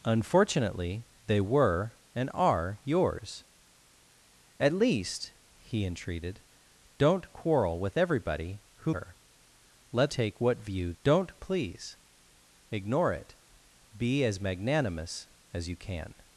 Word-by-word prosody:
"Unfortunately 115 Hz, -, +2 dB, 0.2 s
they 105 Hz, -1 st, +4 dB
were 115 Hz, 0 st, +3 dB, 0.2 s
and 125 Hz, +3 st, -1 dB
are 105 Hz, -, +2 dB
yours. 140 Hz, -, 0 dB, 1.2 s
At 140 Hz, +3 st, +5 dB
least," 180 Hz, -, +1 dB, 0.3 s
he 105 Hz, -3 st, -3 dB
entreated, 85 Hz, 0 st, -7 dB, 0.6 s
"don't 160 Hz, +6 st, +4 dB
quarrel 120 Hz, -, +2 dB
with 100 Hz, -, -3 dB
everybody 100 Hz, -, 0 dB, 0.2 s
who 160 Hz, -, -1 dB
her. 95 Hz, -12 st, -4 dB, 0.8 s
Let 140 Hz, +5 st, +3 dB
take 120 Hz, -6 st, -2 dB
what 120 Hz, -2 st, +2 dB
view 90 Hz, -4 st, -4 dB
don't 165 Hz, +5 st, +4 dB
please. 185 Hz, -, -5 dB, 0.7 s
Ignore 105 Hz, -1 st, +1 dB
it -, -, -11 dB, 0.6 s
be 125 Hz, +5 st, +2 dB
as 100 Hz, -4 st, -1 dB
magnanimous 95 Hz, -, -2 dB, 0.3 s
as 85 Hz, 0 st, -6 dB
you 90 Hz, -, -5 dB
can." 90 Hz, -2 st, -10 dB
110 Hz, 110 wpm, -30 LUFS, 90-145 Hz, 1.2 s, At